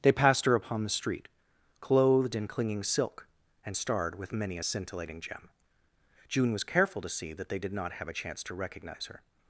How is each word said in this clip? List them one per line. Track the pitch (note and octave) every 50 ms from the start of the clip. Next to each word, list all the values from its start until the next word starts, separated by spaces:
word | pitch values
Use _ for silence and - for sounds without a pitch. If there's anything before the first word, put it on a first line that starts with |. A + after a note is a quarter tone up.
They | - C#3
passed | C3+ - C#3+ C#3 C3 - -
her | C3 B2
upon | A2 - - A#2 A2 G#2+
the | G#2
street, | - - - A#2 F2 - - - _ _ _ _ _ _ _ _ _ _
clothed | - - C3+ C3 C3+ C3 C3 C3 C3 A#2+ A2
in | A2 G#2
clinging | G2+ - - A#2 A2 G#2+ G#2 F#2+
silk | - - - B2+ - - - - _ _ _ _ _ _ _ _
and | G#2 G2
starred | - - - A#2 G2 E2+ E2+ E2
with | F#2 G2 -
many | - A2 G#2 F#2+ F2+
a | F2
scintillating | E2+ - - G#2 F#2 - - F2 E2+ D#2+ D#2 E2
gem. | - - - - - - _ _ _ _ _ _ _ _ _ _ _ _ _ _ _
June | _ - C3+ B2+ A#2+
was | A2 G2+ -
careful | - - F3 G3 F#3+ - G2
to | F2 E2+
see | - - F#2 D#2+ D#2
that | E2 F#2 _
they | G2 F#2+
did | F#2+ F#2+
not | G2 G2+ F2+ F2 -
have | - -
a | D#2+ D#2+
chance | - - F2 D2+ - -
to | - F#2
recognize | F2+ F#2+ F2+ - - - E2 D2+ - -
her. | - - - _ _ _ _ _